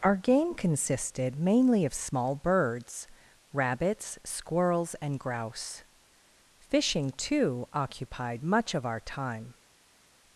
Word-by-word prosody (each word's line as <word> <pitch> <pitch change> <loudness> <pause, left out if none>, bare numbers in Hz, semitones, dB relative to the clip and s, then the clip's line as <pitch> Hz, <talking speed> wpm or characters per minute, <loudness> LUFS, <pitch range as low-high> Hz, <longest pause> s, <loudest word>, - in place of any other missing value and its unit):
Our 195 +2 +6
game 270 - +4
consisted 135 - 0
mainly 215 +2 +5
of 135 - -3
small 130 -1 -1
birds, 140 -6 0 0.5
rabbits, 140 - -1
squirrels 170 0 0
and 145 -3 -5
grouse. 115 -3 -6 0.7
Fishing, 230 - +1
too, 155 - 0
occupied 125 -4 -5
much 210 +9 +2
of 155 -7 -2
our 115 -2 -3
time. 120 +1 -8
145 Hz, 105 wpm, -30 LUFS, 125-190 Hz, 0.7 s, Our